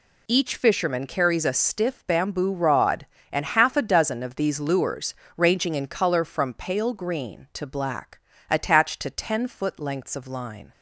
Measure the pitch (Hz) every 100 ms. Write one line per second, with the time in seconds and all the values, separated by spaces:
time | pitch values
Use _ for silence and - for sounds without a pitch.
0 | _ _ - 247 262 - 233 202 156 127
1 | 135 - 175 170 151 127 - - 233 -
2 | - 165 190 180 190 185 165 135 104 76
3 | - _ _ 143 147 220 247 294 214 175
4 | 151 120 123 127 151 143 147 180 131 65
5 | - - - - 170 180 175 151 139 -
6 | 180 175 165 - 135 117 - 196 226 214
7 | 180 165 120 - 139 - 135 139 135 120
8 | - - _ _ _ 156 - 160 - -
9 | 147 - - 220 247 - 196 - 147 139
10 | - 139 127 127 123 104 - _